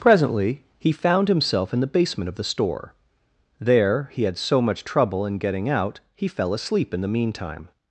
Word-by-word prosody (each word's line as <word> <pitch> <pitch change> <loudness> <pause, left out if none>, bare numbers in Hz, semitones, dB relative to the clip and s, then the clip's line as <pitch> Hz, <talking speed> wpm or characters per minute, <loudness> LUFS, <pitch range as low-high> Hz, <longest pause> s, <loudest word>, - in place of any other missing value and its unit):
Presently 135 - +4 0.2
he 160 - +2
found 175 +5 +2
himself 140 - +2
in 120 - 0
the 135 +2 -2
basement 170 - +1
of 90 - -6
the 105 +2 -7
store; - - -3 0.6
there 120 +3 +3
he 120 - -3
had 95 -4 -1
so 135 - +2
much 110 -6 -1
trouble 95 +1 +1
in 100 -1 -4
getting 95 -1 -3
out - - -1 0.2
he - - -3
fell - - -2
asleep - - -2
in 90 - -3
the 100 +3 -2
meantime. 95 -9 -4
110 Hz, 190 wpm, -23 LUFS, 95-140 Hz, 0.6 s, Presently